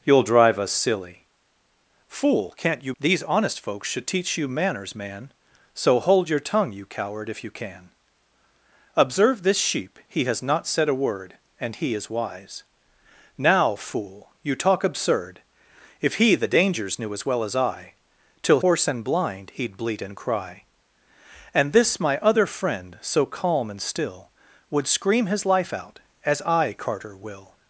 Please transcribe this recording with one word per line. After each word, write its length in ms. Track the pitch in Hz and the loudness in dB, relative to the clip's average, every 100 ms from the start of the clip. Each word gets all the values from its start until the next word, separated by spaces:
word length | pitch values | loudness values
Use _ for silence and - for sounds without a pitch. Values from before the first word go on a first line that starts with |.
You'll 200 | - 139 | 6 6
drive 340 | 104 120 113 98 | 8 8 8 6
us 140 | 98 | -2
silly; 560 | - 127 104 90 90 _ _ _ _ _ _ _ _ _ | -2 -2 -2 -6 -18 _ _ _ _ _ _ _ _ _
fool! 480 | - 285 180 92 - | 0 2 2 0 -4
can't 260 | 165 147 | -2 -2
you? 80 | 131 127 | -6 -2
These 240 | 147 175 | 0 0
honest 340 | 160 180 220 - | 2 0 0 -4
folks 300 | - 104 - | -8 -8 -6
should 180 | 127 120 | -6 -4
teach 320 | 185 180 - | -4 -4 -4
you 80 | 139 | -4
manners, 480 | 131 185 110 98 | -2 -2 -4 -10
man; 380 | 107 101 98 135 _ _ _ _ | -10 -10 -10 -16 _ _ _ _
So 240 | - - 123 | 0 4 4
hold 320 | 170 190 160 | 6 4 4
your 80 | 151 | -2
tongue, 340 | - 214 160 | 0 -2 -2
you 140 | 98 98 | -6 -10
coward, 420 | - 101 107 107 | -8 -6 -6 -8
if 140 | 107 | -8
you 80 | 107 | -10
can. 400 | - 107 90 90 _ _ _ _ _ _ _ _ _ _ - | -10 -12 -12 -20 _ _ _ _ _ _ _ _ _ _ 0
Observe 460 | 131 151 226 233 | 2 4 2 4
this 160 | 180 202 | 0 0
sheep, 400 | - 127 92 - _ | -2 -4 -8 -18 _
he 180 | 123 123 | -2 -2
has 140 | 110 | -2
not 280 | 127 151 - | 0 -2 0
said 200 | - 151 | 0 0
a 120 | 135 | 2
word, 360 | 135 98 92 - _ _ | 0 -2 -8 -18 _ _
And 140 | 120 | -8
he 220 | 104 139 107 | -4 -4 -4
is 140 | - | -4
wise." 520 | 113 110 92 98 - _ _ _ _ _ - _ - | -4 -4 -8 -16 -18 _ _ _ _ _ -20 _ -2
"Now, 380 | 139 185 135 | 2 4 2
fool! 600 | 101 - 127 101 101 - _ | 0 -6 -6 -6 -14 -20 _
you 140 | 143 | -6
talk 300 | 131 185 185 | 0 2 2
absurd. 580 | 185 143 - 123 90 92 _ _ _ - - _ | 0 -2 0 0 -2 -16 _ _ _ -20 -20 _
If 180 | 147 - | -2 2
he 180 | 226 151 | 4 4
the 100 | 107 | 4
dangers 540 | 151 196 131 98 - | 2 2 -2 -6 -6
knew 120 | 110 | -6
as 140 | 101 139 | -6 -2
well 160 | 123 | -2
as 140 | 107 123 | -2 -2
I, 380 | 127 90 90 _ _ _ _ _ | -2 -4 -14 _ _ _ _ _
Till 160 | - 143 | 4 6
hoarse 260 | 180 170 - | 6 2 0
and 160 | 123 | -2
blind 500 | 113 165 151 98 95 | -2 -2 -2 -6 -12
he'd 240 | - 117 95 | -8 -8 -4
bleat 240 | 117 104 | -4 -4
and 120 | 98 | -8
cry. 500 | 101 - 110 92 92 _ _ _ _ _ _ - - - | -8 -2 -2 -4 -14 _ _ _ _ _ _ -20 -20 -2
And 180 | 160 143 | 0 4
this 260 | 208 233 - | 4 4 0
my 200 | 160 139 | 0 2
other 260 | 214 226 | 4 4
friend, 540 | 196 - 180 104 90 90 | 0 -2 -2 -4 -8 -14
so 240 | - 156 | -2 0
calm 460 | 135 - 180 156 110 | 0 -2 -2 0 -2
and 100 | 101 | -6
still, 480 | - - 135 92 95 _ _ _ _ | -8 -4 -6 -8 -20 _ _ _ _
Would 180 | 147 135 | -2 0
scream 380 | - 196 226 | 0 2 0
his 220 | 190 208 190 | 0 -2 2
life 260 | 190 175 | 0 0
out, 280 | 98 87 - _ _ - | -8 -10 -20 _ _ -2
as 160 | 147 | 0
I, 320 | - 165 139 | 2 2 0
carter, 420 | - - 101 107 95 | -2 -6 -6 -8 -12
will. 400 | 107 98 95 _ | -14 -14 -18 _